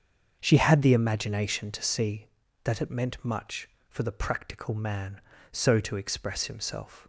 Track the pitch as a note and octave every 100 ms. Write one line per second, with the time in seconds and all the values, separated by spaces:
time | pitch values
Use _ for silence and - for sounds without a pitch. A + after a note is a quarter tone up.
0 | _ _ _ _ - D3+ - D#3 C3+ A#2+
1 | A2+ G#2+ G#2+ G#2 G#2 - G#2 G#2 - -
2 | G#2+ G#2 - _ _ _ - A2+ D#3 B2
3 | B2 - A#2+ G#2+ - - - _ _ -
4 | A2+ - - - - - - G#2+ G#2+ G2+
5 | F#2+ G2+ _ - - - - A2+ - G2+
6 | - - G2+ - - G#2 - G#2 G#2 -